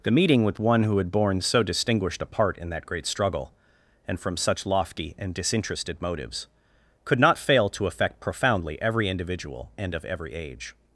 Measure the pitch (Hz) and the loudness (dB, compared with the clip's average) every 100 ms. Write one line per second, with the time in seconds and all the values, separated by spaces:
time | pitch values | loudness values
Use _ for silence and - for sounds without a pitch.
0 | 113 127 185 131 107 92 110 117 107 101 | 4 4 6 6 4 2 2 4 4 2
1 | 90 101 104 95 - 123 95 87 - 110 | 2 2 2 2 2 2 2 -2 0 0
2 | 90 - 78 - 101 - 87 80 - 87 | 0 -4 -6 0 0 0 -8 -8 -6 -6
3 | - - 98 85 - _ _ _ _ _ | -6 0 0 0 -8 _ _ _ _ _
4 | - 92 98 87 - 95 98 95 87 - | -8 -6 -4 -2 -2 -2 0 0 0 -6
5 | 80 - 98 87 90 113 - 82 - 80 | -10 -8 -8 -4 -2 -2 -2 -6 -6 -6
6 | 87 80 62 - - _ _ _ _ _ | -6 -6 -8 -10 -14 _ _ _ _ _
7 | - 131 151 - - 135 101 - 95 - | -2 4 4 4 4 4 4 0 -4 0
8 | 95 - - 90 131 101 80 76 113 113 | -2 -2 -8 0 2 2 -2 -4 -2 0
9 | 101 92 87 90 - 64 - - 92 82 | 0 -2 -4 -6 -6 -12 -14 -8 -6 -6
10 | - 85 80 82 76 60 - _ _ | -6 -8 -8 -8 -10 -12 -16 _ _